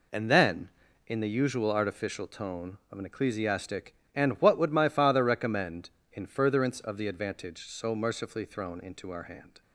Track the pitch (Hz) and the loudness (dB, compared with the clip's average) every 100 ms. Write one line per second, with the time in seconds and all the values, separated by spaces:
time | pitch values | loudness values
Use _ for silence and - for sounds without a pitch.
0 | _ 107 110 156 131 85 90 _ _ _ | _ -6 4 6 6 0 -10 _ _ _
1 | - 113 107 113 139 127 107 104 101 - | -6 -2 -2 0 0 0 0 2 0 -2
2 | 104 - 95 - 101 87 90 98 _ 98 | -6 -6 -10 -6 -6 -6 -8 -12 _ -12
3 | 92 - 135 110 107 98 - 101 - _ | -12 -2 -2 0 0 0 -2 -8 -8 _
4 | _ 143 143 113 185 - 165 156 151 - | _ 0 0 6 6 6 2 4 2 4
5 | 143 135 120 117 120 101 90 85 - _ | 4 6 4 2 0 -2 -4 -8 -14 _
6 | _ - 95 - 135 135 127 - - 104 | _ -12 -8 0 2 4 0 -2 -8 -4
7 | 104 90 101 98 90 82 - - 113 110 | -6 -4 -6 -6 -10 -12 -14 -6 -4 0
8 | 113 110 117 113 98 - 92 87 90 - | -2 -2 -6 -6 -6 -6 -8 -8 -12 -12
9 | 95 87 - 76 - - _ | -10 -10 -10 -16 -18 -20 _